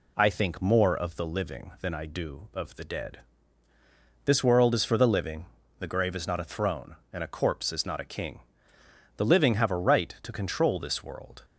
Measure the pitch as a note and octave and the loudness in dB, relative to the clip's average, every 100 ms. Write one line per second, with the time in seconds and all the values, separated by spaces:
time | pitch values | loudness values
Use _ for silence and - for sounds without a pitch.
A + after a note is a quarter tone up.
0 | _ - G#2 - F#2+ E2+ G2 A2+ G2 E2+ | _ 2 2 4 -2 0 4 6 6 4
1 | F2 - E2 F2 D#2+ B1+ - - F2+ D#2 | -2 -4 -2 -2 -4 -8 -14 -8 -6 -6
2 | D#2+ D2+ D#2+ C#2 G#2+ F#2 D#2+ - D#2 D#2+ | -8 -6 -8 -10 -10 -10 -10 -12 -8 -8
3 | G#1+ - _ _ _ _ _ _ _ _ | -8 -12 _ _ _ _ _ _ _ _
4 | _ _ - C#3 B2+ B2 A#2+ A2+ - A2 | _ _ 0 2 4 6 4 2 0 4
5 | B2 G2 D#2+ D#2 F2 _ _ _ F2 F#2 | 4 4 -2 -8 -12 _ _ _ -4 -2
6 | F#2 F2 E2 F2 E2 - G#2 D#2 - D#2+ | -2 -2 -4 -4 -6 -2 -2 -2 -10 -20
7 | _ F2+ E2 - A#2+ - - D#2+ F#2+ D#2+ | _ -8 -8 0 -2 0 -6 -6 -6 -6
8 | - - E2 - _ _ _ _ - - | -6 -8 -8 -10 _ _ _ _ -20 -20
9 | _ - A2 F3+ C#3+ G#2 A2+ F2+ F#2+ C#3 | _ -4 2 4 4 2 0 2 2 2
10 | F2 - - - G2 - D#3+ F#2 D2 - | 2 -10 -12 -6 -6 0 0 0 -4 -6
11 | C#2+ C#2 - B1 _ | -8 -12 -14 -20 _